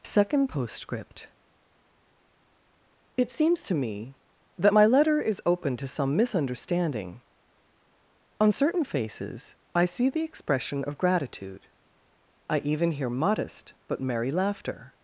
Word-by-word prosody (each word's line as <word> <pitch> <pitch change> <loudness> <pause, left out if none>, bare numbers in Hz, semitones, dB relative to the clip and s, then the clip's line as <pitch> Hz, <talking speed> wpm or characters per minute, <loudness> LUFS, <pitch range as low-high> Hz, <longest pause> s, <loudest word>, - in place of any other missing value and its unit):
Second 275 +7 +3
Postscript 130 - -6 1.9
It 250 -1 +2
seems 330 +2 +2
to 185 - -2
me 120 -2 -4 0.4
that 205 +3 +5
my 210 0 +8
letter 300 +6 +5
is 215 -3 -1
open 175 -7 +1
to 135 +2 -6
some 140 +1 -1
misunderstanding. 155 - -1 1.2
On 215 0 +6
certain 325 - +2
faces 120 - -6 0.2
I 175 0 +5
see 245 +10 +1
the 320 - -1
expression 140 - -2
of 145 0 -7
gratitude; 135 - -2 0.8
I - - +2
even 155 +3 0
hear 140 -5 -3
modest 160 - -2
but - - -4
merry 125 0 -1
laughter. 195 +3 -3
170 Hz, 120 wpm, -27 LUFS, 135-215 Hz, 1.9 s, my